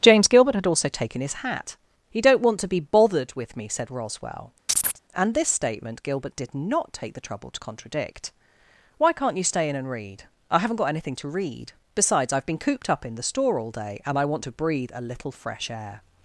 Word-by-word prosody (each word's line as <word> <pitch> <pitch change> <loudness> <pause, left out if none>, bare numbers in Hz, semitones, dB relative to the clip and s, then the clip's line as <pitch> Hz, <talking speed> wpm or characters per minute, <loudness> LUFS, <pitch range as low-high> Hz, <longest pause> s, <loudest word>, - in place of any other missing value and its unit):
James 220 -3 +11
Gilbert 255 +2 +8
had 195 -1 -1
also 160 -4 +3
taken 125 -1 -5
his 140 - -5
hat. 255 - -5 0.3
"He 225 - -3
don't 265 -1 +8
want 230 -4 +3
to 195 - -3
be 185 -1 0
bothered 170 - +4
with 125 -3 -9
me," 110 -4 -9
said 120 +3 -5
Roswell, 115 -4 -9 0.6
and 190 +5 +1
this 315 +1 +3
statement 115 +1 -2
Gilbert 135 -2 -5
did 130 0 -9
not 210 - -2
take - - -9
the - - -14
trouble - - -11
to - - -8
contradict. - - -8 0.7
"Why 325 +2 +6
can't 270 - -2
you 185 - -1
stay 170 -3 +2
in 145 - -3
and 130 -1 -6
read?" 105 -6 -10 0.3
"I 165 - +6
haven't 230 +2 -1
got 210 - +1
anything 150 -2 -5
to 145 - -9
read. 175 -5 -6 0.2
Besides 195 - +4
I've 135 -1 -1
been 160 -2 -4
cooped 280 -2 -1
up - - -2
in 115 - -10
the 120 - -10
store 265 - +1
all 115 0 -6
day, 105 -2 -9
and 140 0 -1
I 140 - +3
want 150 +2 -3
to 135 - -8
breathe 145 -1 -3
a 125 - -9
little 125 +3 -9
fresh 125 - -8
air." 105 -2 -11
145 Hz, 220 wpm, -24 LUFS, -, 0.7 s, James